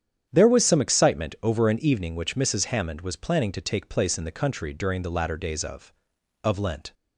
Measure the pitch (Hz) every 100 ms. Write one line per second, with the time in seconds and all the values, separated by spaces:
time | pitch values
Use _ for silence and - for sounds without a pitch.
0 | _ _ _ 135 226 240 - 160 113 -
1 | 151 73 78 - 110 113 110 110 156 117
2 | 82 82 82 127 135 104 - 120 85 78
3 | 92 - - 175 107 92 - 104 - -
4 | 92 - 80 - 143 - 78 71 98 92
5 | 87 85 82 82 90 76 78 67 - _
6 | _ _ _ _ 110 98 101 73 - _
7 | _